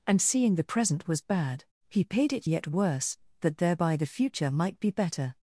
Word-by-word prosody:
And 195 -2 +5
seeing 245 -6 +5
the 160 - +1
present 190 -6 0
was 160 -2 0
bad, 150 -7 -2 0.2
he 195 -4 +1
paid 275 - +1
it 245 -10 -3
yet 165 0 -1
worse, 160 -5 0 0.2
that 160 -2 0
thereby 175 -2 +2
the 155 0 -1
future 165 - -1
might 170 +8 -1
be 210 - +1
better. 155 -10 -3
175 Hz, 195 wpm, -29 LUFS, 155-205 Hz, 0.2 s, And